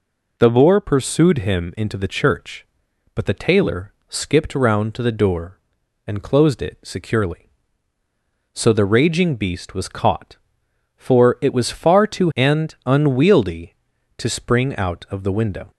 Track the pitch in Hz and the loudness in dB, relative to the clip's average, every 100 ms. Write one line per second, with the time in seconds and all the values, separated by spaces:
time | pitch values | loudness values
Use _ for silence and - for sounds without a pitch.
0 | _ _ _ _ 120 117 151 202 - 139 | _ _ _ _ 4 6 6 4 0 -2
1 | - - 170 151 98 92 87 95 107 101 | -2 2 2 2 -2 -4 -4 -6 -8 -4
2 | 95 - 143 87 - - _ _ _ _ | -6 -2 -2 -2 -10 -20 _ _ _ _
3 | _ - - - - 190 147 90 104 _ | _ -6 -4 -4 0 0 0 -4 -12 _
4 | _ - - 143 - 143 120 104 107 107 | _ -12 0 0 0 -2 0 0 -2 -4
5 | 120 107 101 85 85 _ _ _ _ _ | -4 0 0 0 -8 _ _ _ _ _
6 | - 101 - 139 156 120 - - - 98 | -10 -10 -2 2 2 0 -10 -10 -14 -14
7 | - 113 95 - _ _ _ _ _ _ | -4 -2 -2 -8 _ _ _ _ _ _
8 | _ _ _ _ _ - 120 107 98 113 | _ _ _ _ _ -2 0 2 2 4
9 | 160 160 180 117 101 85 - 95 - - | 2 0 -2 -2 -4 -6 -8 -10 -10 -2
10 | 113 82 - _ _ _ _ _ _ _ | -2 -2 -10 _ _ _ _ _ _ _
11 | - 127 123 - 139 127 117 - 160 190 | 0 4 4 2 -2 -2 -6 -2 2 2
12 | 208 - 180 135 135 151 160 - - 139 | 2 0 -2 0 0 0 -4 -8 0 2
13 | 151 127 175 185 92 82 85 _ _ _ | 2 2 4 4 2 -8 -14 _ _ _
14 | _ - 117 - - 120 131 - 92 82 | _ -8 -6 -6 -2 0 0 -4 -6 -6
15 | - 101 98 98 110 87 - | -10 -6 -4 -2 -4 -6 -14